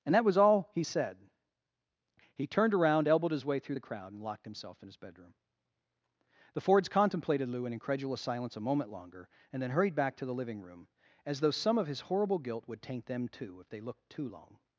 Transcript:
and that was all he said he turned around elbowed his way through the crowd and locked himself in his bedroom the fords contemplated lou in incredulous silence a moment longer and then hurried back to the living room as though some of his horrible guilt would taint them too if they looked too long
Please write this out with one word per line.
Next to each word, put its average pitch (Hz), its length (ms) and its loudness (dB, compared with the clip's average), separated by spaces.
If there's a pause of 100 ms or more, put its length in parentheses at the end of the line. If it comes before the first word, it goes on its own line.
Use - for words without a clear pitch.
and 147 100 2
that 226 100 6
was 185 120 4
all 208 360 6
he 170 100 0
said 120 360 -2 (1160)
he 139 120 -6
turned 214 260 4
around 156 340 6
elbowed 165 260 4
his 135 120 -2
way 139 140 0
through 143 160 -6
the 135 80 -4
crowd 101 320 -10
and 104 80 -12
locked 107 240 -8
himself 104 380 -14
in 98 60 -18
his 92 80 -20
bedroom 90 360 -20 (1200)
the 147 80 -6
fords 190 280 4
contemplated 165 600 0
lou 123 160 -4
in 120 80 -4
incredulous 135 480 -4
silence 123 360 -6
a 107 40 -8
moment 127 300 -2
longer 90 380 -14 (240)
and 131 80 -6
then 127 100 -4
hurried 170 240 2
back 139 220 0
to - 80 -8
the 127 100 -6
living 117 260 -6
room 87 260 -18 (380)
as 143 160 -6
though 151 100 4
some 226 260 0
of 196 100 0
his 143 220 -8
horrible 196 300 0
guilt 117 280 -8
would 113 140 -10
taint 127 240 -8
them 123 240 -4
too 92 320 -14
if - 80 -20
they 107 120 -12
looked 117 280 -12
too 147 180 -8
long 98 340 -14 (200)